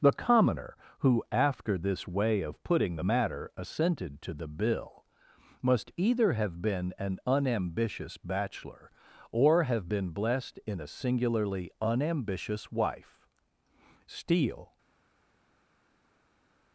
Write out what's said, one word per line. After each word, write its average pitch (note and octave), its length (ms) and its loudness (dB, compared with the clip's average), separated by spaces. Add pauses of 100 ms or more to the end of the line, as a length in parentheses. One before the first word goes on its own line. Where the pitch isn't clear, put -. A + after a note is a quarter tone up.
The D#3+ 100 8
commoner C3 640 2 (240)
who, B2 320 4
after A#2+ 460 2
this F#2 300 -2
way G2+ 340 2
of D2+ 220 -6
putting F2+ 340 0
the D#2 80 -4
matter, F2+ 560 0
assented F#2 640 -4
to F2 120 -6
the D2+ 140 -6
Bill, E2+ 560 -4 (560)
must B2+ 360 0
either A3 380 2
have F#2+ 280 -2
been F#2 380 0
an F#2+ 260 -2
unambitious A2+ 920 -2
bachelor, - 760 -8 (400)
or D3+ 320 4
have A2+ 260 -2
been G2 220 0
blessed A2+ 560 -2
in F#2+ 140 -4
a D2+ 80 -8
singularly A2+ 800 0 (100)
unambitious A2+ 880 -2
wife. - 560 -4 (800)
Steele B2+ 680 -2 (2000)